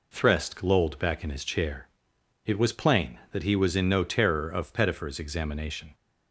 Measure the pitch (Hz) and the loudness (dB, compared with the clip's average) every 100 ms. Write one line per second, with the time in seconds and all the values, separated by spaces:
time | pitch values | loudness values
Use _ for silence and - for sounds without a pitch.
0 | _ - 123 87 - - 92 95 82 71 | _ 2 4 4 0 -4 2 4 4 0
1 | 87 78 80 71 - - 78 69 - _ | -2 -2 -6 -6 -4 -2 -2 -6 -16 _
2 | _ _ _ _ - 101 117 - 160 113 | _ _ _ _ -6 0 0 2 2 2
3 | 65 60 - 98 90 101 95 92 92 98 | 0 -10 -10 -4 0 2 2 2 2 2
4 | 87 - 104 78 78 87 80 - 101 - | 0 2 2 0 -2 -6 -6 0 0 0
5 | 76 71 73 80 78 76 78 - 78 - | -8 -8 -6 -4 -4 -4 -6 -8 -14 -20
6 | _ _ _ | _ _ _